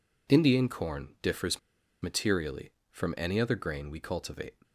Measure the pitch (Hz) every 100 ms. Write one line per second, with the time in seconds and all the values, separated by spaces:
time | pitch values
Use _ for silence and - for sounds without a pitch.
0 | _ _ - 143 151 127 127 - 82 71
1 | 69 - 92 - 90 - _ _ _ _
2 | 90 - 107 95 76 69 - _ _ -
3 | 87 - 85 101 117 117 82 73 73 78
4 | - 87 - 76 - _ _